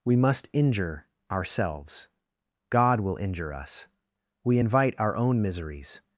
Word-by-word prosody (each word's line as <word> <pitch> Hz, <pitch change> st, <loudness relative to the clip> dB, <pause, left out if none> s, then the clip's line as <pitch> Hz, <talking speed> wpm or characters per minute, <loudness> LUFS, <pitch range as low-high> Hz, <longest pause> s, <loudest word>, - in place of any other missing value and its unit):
We 120 Hz, 0 st, +4 dB
must 130 Hz, +1 st, +4 dB
injure 100 Hz, -, 0 dB, 0.3 s
Ourselves. 75 Hz, 0 st, -2 dB, 0.6 s
God 125 Hz, -1 st, +5 dB
will 95 Hz, -2 st, -2 dB
injure 85 Hz, -6 st, -5 dB
us. 70 Hz, +1 st, -5 dB, 0.6 s
We 125 Hz, 0 st, +4 dB
invite 125 Hz, +2 st, +3 dB
our 105 Hz, -1 st, 0 dB
own 120 Hz, -1 st, +2 dB
miseries. 80 Hz, -7 st, -5 dB
105 Hz, 125 wpm, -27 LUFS, 80-125 Hz, 0.6 s, God